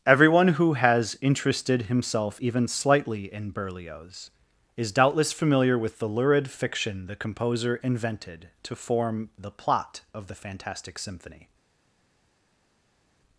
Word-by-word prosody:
Everyone 155 +7 +8
who 170 -2 +3
has 120 -5 +3
interested 135 -2 +1
himself 115 -3 -2
even 120 -1 -1
slightly 115 -9 +1
in 105 -1 -9
Berlioz 90 -2 -11 0.5
is 115 -4 -4
doubtless 145 +5 +4
familiar 130 -6 +3
with 110 -1 -5
the 115 - -3
lurid 135 +5 +2
fiction 110 -8 -5
the 105 0 -12
composer 120 +3 -3
invented 110 -9 -5 0.2
to - - -9
form 115 -2 -3
the 100 +1 -13
"plot" 100 - -3
of 105 -3 -13
the - - -14
"Fantastic 95 -3 -12
Symphony". - - -13
120 Hz, 120 wpm, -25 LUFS, 105-130 Hz, 0.5 s, Everyone